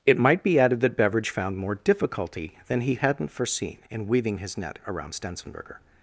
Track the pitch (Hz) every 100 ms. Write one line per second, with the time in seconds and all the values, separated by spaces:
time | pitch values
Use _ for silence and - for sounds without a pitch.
0 | - 135 123 175 196 156 127 120 127 -
1 | 104 110 90 - 95 95 95 104 - 202
2 | - - 87 - 80 - - 123 123 127
3 | 135 143 - - 120 - 104 - _ 113
4 | 104 123 113 98 95 - 85 - - 90
5 | 73 - 90 90 - - - - _ _